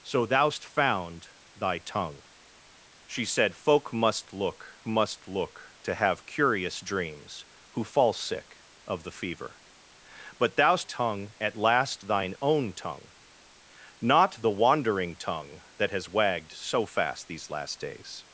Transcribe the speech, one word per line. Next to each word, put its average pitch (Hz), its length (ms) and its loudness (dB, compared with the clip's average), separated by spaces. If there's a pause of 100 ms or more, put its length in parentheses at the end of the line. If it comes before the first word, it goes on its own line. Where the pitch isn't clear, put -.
"So 123 220 0
thou'st 135 400 2
found 92 640 0 (260)
thy 92 220 -2
tongue," 82 460 -6 (800)
she - 180 -8
said; 104 320 0
"folk - 380 2
must 113 400 0
look 95 540 -4
must 110 420 -2
look 92 540 -6
to 90 120 -4
have 95 320 0
curious 107 540 0
dreams 82 640 -8 (260)
who 113 140 -4
fall 120 280 4
sick - 500 -8 (240)
of 90 160 -4
the 85 80 -10
fever. - 500 -10 (800)
But - 180 2
thou'st 165 320 4
tongue 104 580 -4
at 107 160 -2
last 113 520 2
thine 98 340 0
own 139 320 0
tongue, 76 400 -12 (880)
not 143 400 4
the 113 80 4
wandering 104 680 2
tongue 78 460 -8 (160)
that 101 140 0
has 90 180 -6
wagged 90 420 0
so - 340 -4
fast 78 420 -4
these 80 220 -12
last 73 300 -8
days." - 540 -12